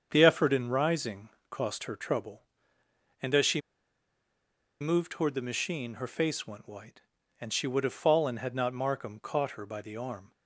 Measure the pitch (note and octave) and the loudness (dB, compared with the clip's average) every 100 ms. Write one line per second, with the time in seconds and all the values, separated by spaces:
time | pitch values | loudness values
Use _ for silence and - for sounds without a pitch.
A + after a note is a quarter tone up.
0 | _ D3+ D#3+ - D3 C3 A#2+ B2+ D#3 E3 | _ 8 8 8 2 2 2 0 2 0
1 | A#2+ G2 A2 _ _ - A#2 - - G#2+ | -4 -8 -14 _ _ -6 -6 -6 -10 -10
2 | - C3 G#2+ G#2 _ _ _ _ _ _ | -4 -4 -4 -18 _ _ _ _ _ _
3 | _ _ C3 C#3+ C#3 D#3 - _ _ _ | _ _ 2 4 4 0 -6 _ _ _
4 | _ _ _ _ _ _ _ _ D3 E3+ | _ _ _ _ _ _ _ _ 0 0
5 | E3 - D#3 C3 B2 A#2+ - E3 A#2+ A2+ | 0 -2 -2 0 -4 -4 -4 -4 -6 -8
6 | B2+ - D#3+ - - G#2 - G#2 G#2 - | -8 -2 -2 -2 -10 -14 -14 -16 -16 -20
7 | _ _ _ _ A2+ - C3+ C3+ C3 - | _ _ _ _ -6 -4 0 0 -2 0
8 | E3 D#3+ C#3+ A#2 B2+ B2+ B2 B2+ C3 C3+ | 4 4 2 -4 -6 -2 -2 -2 -2 -4
9 | A2 G#2+ - D3 C#3 - G#2 G#2+ G#2 G#2+ | -8 -12 -4 -4 -4 -8 -10 -10 -10 -10
10 | B2+ G#2 G2+ _ | -8 -10 -14 _